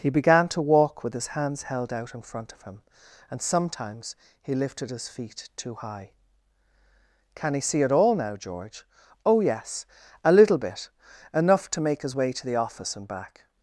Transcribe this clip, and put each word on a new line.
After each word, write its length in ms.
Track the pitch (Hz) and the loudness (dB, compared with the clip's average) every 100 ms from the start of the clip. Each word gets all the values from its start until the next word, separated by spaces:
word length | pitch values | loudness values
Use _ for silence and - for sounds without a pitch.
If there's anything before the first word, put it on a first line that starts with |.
"He 80 | 143 | 2
began 400 | 143 151 165 170 | 2 6 6 4
to 140 | 175 | -2
walk 400 | 147 151 151 - | 4 6 4 0
with 100 | 120 | -8
his 240 | 120 - 151 | -6 -8 -4
hands 240 | 143 143 | -4 -6
held 320 | - 127 123 | -6 -6 -4
out 220 | 117 120 | -6 -8
in 80 | 120 | -14
front 300 | - 113 113 | -12 -12 -12
of 100 | - | -16
him, 180 | 104 104 _ _ - - _ | -18 -18 _ _ -20 -20 _
and 100 | 127 | -8
sometimes 760 | - 175 175 - 110 113 - - _ _ | -2 0 -2 -6 -10 -12 -16 -18 _ _
he 140 | - | -6
lifted 340 | 131 135 - 120 | -2 -2 -6 -10
his 180 | 120 - | -10 -12
feet 440 | - 113 - - | -12 -12 -14 -16
too 200 | - 127 | -12 -12
high." 380 | 113 110 104 98 _ _ _ _ _ _ _ _ _ _ _ _ | -10 -12 -12 -14 _ _ _ _ _ _ _ _ _ _ _ _
"Can 180 | - 160 | -6 -4
he 80 | 143 | -2
see 220 | - 151 | -2 0
at 80 | 131 | 2
all 240 | 143 220 | 4 4
now, 200 | 208 107 | 2 -4
George?" 480 | 101 98 90 104 - _ _ _ _ 208 | -6 -10 -10 -12 -18 _ _ _ _ 2
"Oh, 140 | 226 | 4
yes, 440 | 180 110 - - - _ - - | 2 -2 -6 -12 -14 _ -20 -2
a 80 | 156 | 6
little 260 | 185 214 165 | 8 8 6
bit 320 | 95 98 - _ - - - | -2 -8 -16 _ -20 -20 -4
enough 340 | 156 175 190 - | 0 4 4 2
to 180 | - 156 | -4 -2
make 140 | 147 | -2
his 140 | 139 | -4
way 180 | 135 131 | -2 -2
to 140 | 127 | -2
the 100 | 131 | -2
office 400 | 117 113 - 95 | -2 -2 -6 -10
and 140 | 104 98 | -10 -10
back." 340 | 95 95 - _ _ | -10 -12 -20 _ _